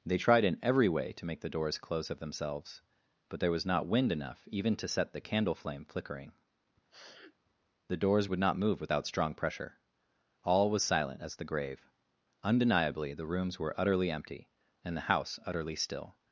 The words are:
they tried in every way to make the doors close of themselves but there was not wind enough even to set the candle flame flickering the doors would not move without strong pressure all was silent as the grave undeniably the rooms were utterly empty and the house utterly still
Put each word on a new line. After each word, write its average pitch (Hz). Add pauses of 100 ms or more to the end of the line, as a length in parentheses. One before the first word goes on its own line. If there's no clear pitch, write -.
they 90
tried 117
in 90
every 123
way 73
to -
make 80
the 82
doors 78
close 80
of 82
themselves 73 (480)
but -
there 87
was 82
not 85
wind 113
enough 71
even 104
to 92
set -
the 76
candle 104
flame 73
flickering 69 (1600)
the 92
doors 98
would 95
not 90
move 101
without 76
strong 78
pressure - (680)
all 95
was 107
silent 73
as 76
the -
grave 71 (540)
undeniably 85
the 78
rooms 90
were 78
utterly 92
empty 78 (360)
and 85
the 73
house 85
utterly 80
still - (180)